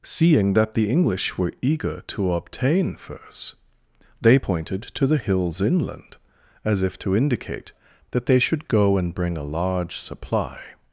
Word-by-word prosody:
Seeing 155 - +4
that 110 +1 +3
the 110 -2 +1
English 125 - +1
were 90 -1 -1
eager 150 +5 -1
to 95 -4 -1
obtain 130 - 0
furs, - - -8 0.7
they 120 +4 +7
pointed 95 -3 -3
to 135 - +2
the 155 +2 +3
hills 95 - -1
inland, 170 - -1 0.4
as 105 -3 0
if 95 - -1
to 95 0 0
indicate 125 0 -2 0.4
that 125 +1 -1
they 130 -3 +6
should 155 +5 0
go 100 -3 +4
and 90 -2 -1
bring 85 -1 -3
a 75 -1 -7
large 90 +1 -2
supply. - - -4
105 Hz, 155 wpm, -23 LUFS, 90-130 Hz, 0.7 s, they